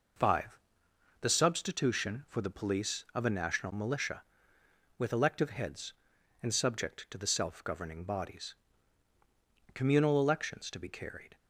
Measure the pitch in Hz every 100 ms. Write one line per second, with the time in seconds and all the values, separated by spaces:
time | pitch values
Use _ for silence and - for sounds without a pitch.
0 | _ _ 113 82 - - _ _ _ _
1 | _ _ 120 - 165 165 - - 131 107
2 | 104 113 - - 98 - 104 98 104 -
3 | - - 117 98 85 - 95 101 110 139
4 | - - _ _ _ _ _ _ _ _
5 | 120 117 147 - 151 - 92 - - -
6 | _ _ _ _ 120 - 127 110 80 -
7 | - 92 101 - 82 - - 82 82 80
8 | 90 98 85 - - - _ _ _ _
9 | _ _ _ _ _ _ - - 131 147
10 | 151 143 139 156 - - - 92 90 -
11 | 78 85 - -